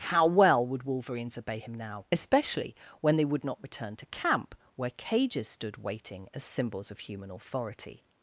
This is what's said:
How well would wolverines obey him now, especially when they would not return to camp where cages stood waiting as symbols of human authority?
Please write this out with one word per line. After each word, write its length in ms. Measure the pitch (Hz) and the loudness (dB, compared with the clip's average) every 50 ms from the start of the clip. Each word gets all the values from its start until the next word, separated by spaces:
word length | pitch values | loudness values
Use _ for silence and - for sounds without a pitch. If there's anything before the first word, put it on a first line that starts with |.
| - | -4
How 200 | - 180 170 165 | 2 4 6 6
well 400 | 165 175 190 196 180 143 120 123 | 8 8 8 8 8 8 6 4
would 180 | 123 131 127 123 | 0 -2 -4 -2
wolverines 540 | 135 131 131 123 - 127 120 117 120 - | -4 -4 -4 -4 -4 -6 -6 -6 -6 -8
obey 220 | 127 117 - 113 | -8 -6 -6 -6
him 180 | 110 - 120 113 | -6 -8 -10 -10
now, 300 | 113 113 107 104 104 - _ | -10 -10 -10 -10 -12 0 _
especially 640 | 175 165 - _ - - - - - - - - - _ - - - _ | 0 0 4 _ 4 4 4 2 -2 -2 -4 -6 -10 _ -20 -20 -14 _
when 160 | - 151 156 | 4 4 6
they 80 | 156 151 | 6 4
would 180 | 143 147 143 | 2 2 0
not 160 | - 139 127 _ | 0 -4 -8 _
return 360 | - 131 - - 120 104 107 | -10 -14 -10 -10 -8 -10 -10
to 80 | - - | -12 -14
camp 480 | _ - - - 349 254 135 - _ - _ _ _ _ | _ -12 -4 0 0 0 0 -2 _ -16 _ _ _ _
where 160 | - 127 123 | -6 -6 -6
cages 580 | _ - - - 220 240 269 247 - 135 110 - | _ -8 -6 0 2 2 2 2 0 -2 -2 -4
stood 340 | - _ - 107 101 - | -4 _ -6 -8 -8 -6
waiting 460 | 104 104 104 110 _ - 98 92 95 - | -6 -6 -6 -6 _ -10 -10 -10 -14 -12
as 100 | - 135 | -10 -10
symbols 460 | - - - - 123 113 95 95 101 - | -8 -6 -4 -2 -2 -2 -4 -6 -8 -8
of 120 | 104 - | -10 -12
human 300 | - - 104 98 98 95 | -12 -10 -10 -10 -10 -12
authority? 720 | 92 90 - - - 131 120 107 - - - - - - _ _ _ _ | -14 -14 -12 -8 -6 -6 -6 -6 -8 -10 -12 -14 -14 -18 _ _ _ _